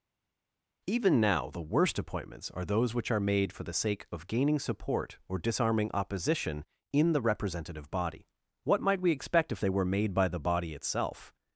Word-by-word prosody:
Even 195 - +4
now, 85 -10 +3
the 85 - -7
worst 80 - +2
appointments - - -6
are 90 0 -5
those 115 +3 +1
which 120 0 -2
are 110 -3 +2
made 100 -2 +1
for - - -9
the 85 - -7
sake 105 +4 0
of 85 +1 -9
gaining 140 +6 +2
support - - -3
or 95 - -1
disarming 115 +1 +1
opposition 95 - -1 0.3
in 155 +3 +4
the 145 - +2
representative 85 -9 -2
body; 85 -3 -4 0.4
what - - +3
might 195 -1 +3
we 180 -2 +4
expect 160 +3 +1
if - - -9
they 100 - +2
were 95 0 +2
made 100 +3 +1
by 95 0 +3
the 90 0 -5
body 85 0 -1
itself? 70 - -4
100 Hz, 180 wpm, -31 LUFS, 85-120 Hz, 0.4 s, Even